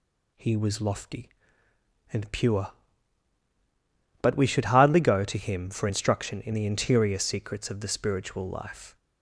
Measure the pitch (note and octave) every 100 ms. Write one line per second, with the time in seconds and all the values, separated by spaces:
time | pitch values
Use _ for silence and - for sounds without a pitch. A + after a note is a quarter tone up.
0 | _ _ _ _ A#2+ G#2+ G#2+ G#2 G#2 G2
1 | - B2 - _ _ _ _ _ _ _
2 | _ A#2 G#2 - B2 G#2 F#2+ _ _ _
3 | _ _ _ _ _ _ _ _ _ _
4 | _ _ B2 C#3 C3+ - G2+ B2+ D3 E3+
5 | C#3 G2 G2+ G#2+ - F#2 F#2 - G#2 F#2+
6 | - G#2+ - G2+ - A2 G#2 G#2 - A#2+
7 | G#2+ F#2+ - G2+ - G#2 - G2 G#2+ -
8 | G#2+ F#2+ - G2 F#2 E2 - - - _
9 | _ _